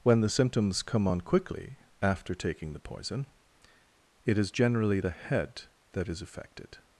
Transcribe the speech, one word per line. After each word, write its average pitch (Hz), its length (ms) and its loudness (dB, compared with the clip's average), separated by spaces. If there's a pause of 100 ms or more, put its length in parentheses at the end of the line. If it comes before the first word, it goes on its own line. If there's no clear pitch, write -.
When 117 180 6
the 107 80 2
symptoms 113 520 2
come 104 260 0
on 90 140 2
quickly - 580 -4 (240)
after 98 320 -2
taking 80 380 -6
the 73 80 -12
poison, - 460 -8 (960)
it 104 140 2
is 101 120 2
generally 113 520 2
the 104 180 -2
head - 460 -4 (320)
that 95 160 -4
is 87 120 -6
affected. - 580 -16 (200)